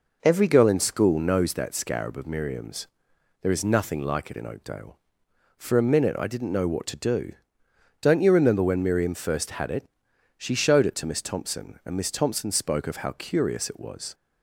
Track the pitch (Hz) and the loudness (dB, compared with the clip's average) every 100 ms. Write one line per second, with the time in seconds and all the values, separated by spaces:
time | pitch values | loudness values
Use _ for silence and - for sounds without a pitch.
0 | _ _ 156 175 202 143 113 92 - - | _ _ 2 4 6 6 6 4 -2 2
1 | 104 78 82 92 87 - 64 - - 60 | 4 4 2 2 0 -4 -6 -8 -6 -6
2 | 55 62 73 78 73 60 55 - - _ | -6 -10 -8 -6 -6 -8 -10 -14 -16 _
3 | _ _ _ _ 95 90 104 110 - 76 | _ _ _ _ -2 0 2 0 0 -6
4 | 69 73 - 57 57 53 - 50 50 - | -2 -4 -6 -12 -12 -12 -12 -14 -14 -20
5 | _ _ _ _ _ _ - 123 120 151 | _ _ _ _ _ _ 2 2 4 4
6 | 120 - 95 120 113 95 90 80 - 76 | 2 0 -6 -6 -4 -2 0 -2 -6 -6
7 | 117 113 - - _ _ _ _ _ _ | -4 -4 -6 -14 _ _ _ _ _ _
8 | 143 165 190 180 135 101 90 92 92 87 | 2 4 6 6 6 4 2 2 2 0
9 | 87 87 - 78 - - 69 101 _ _ | 0 -2 -4 -4 -4 -6 -6 -6 _ _
10 | _ _ _ _ - 127 - 147 107 - | _ _ _ _ -6 0 4 4 4 -2
11 | 78 78 - 92 - - 50 - - 92 | -6 -6 -6 -8 -6 -10 -12 -16 -8 -6
12 | 92 - 147 - 107 - - 76 80 - | -4 -2 -2 -2 -4 -4 -2 -4 -4 -6
13 | 69 - - 175 104 60 - - - - | -8 -8 -4 -2 -2 -4 -8 -10 -14 -12
14 | - - _ _ | -14 -16 _ _